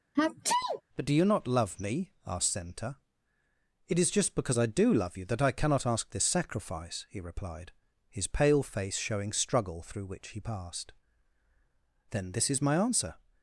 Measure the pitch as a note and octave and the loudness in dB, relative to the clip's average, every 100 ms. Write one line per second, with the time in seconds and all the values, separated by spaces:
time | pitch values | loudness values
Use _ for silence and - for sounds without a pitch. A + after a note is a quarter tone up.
0 | _ - D#4+ - - A#5+ B5 - _ - | _ 0 0 0 2 2 2 -6 _ -6
1 | C3 D3 F#3+ G3+ - B2 G#2 - G2+ C3+ | 2 4 4 2 2 2 0 -2 -4 -2
2 | F#3+ _ - F2+ - G2+ E2+ - A#2 C#3 | -4 _ -8 -2 -2 -2 -8 -8 -8 -10
3 | _ _ _ _ _ _ _ _ - F3 | _ _ _ _ _ _ _ _ -2 2
4 | F3 G#3 - - - A#2 A#2 - A#3+ C#3+ | 4 2 0 -2 0 2 2 4 4 4
5 | F2+ - F#2 D3 C#3 - D3+ C#3 B2 A#2 | 0 -6 -4 2 2 2 2 2 2 -2
6 | - F#2+ - F3+ - - - E2 F2 - | -2 -2 2 2 -2 -6 -6 -10 -8 -12
7 | - G#2 F2 - F#2 D#2+ F2 _ _ _ | -10 -12 -10 -8 -8 -10 -14 _ _ _
8 | _ - - - D3 D3 - G#2+ G2 - | _ -6 -4 4 6 6 2 -4 -4 -4
9 | - G#2 G2+ - - C3 F#2 E2+ - G#2 | -4 -4 -2 -2 0 0 0 -10 -10 -10
10 | F#2+ F#2+ - G#2+ A#2 G#2 F2 - - - | -8 -10 -10 -10 -8 -8 -8 -10 -12 -18
11 | _ _ _ _ _ _ _ _ _ _ | _ _ _ _ _ _ _ _ _ _
12 | _ A2 F#2 A#2 - C3+ C#3+ D#3 A#3 A3+ | _ -6 -4 -2 0 2 4 4 4 2
13 | E2+ - _ _ | -2 -10 _ _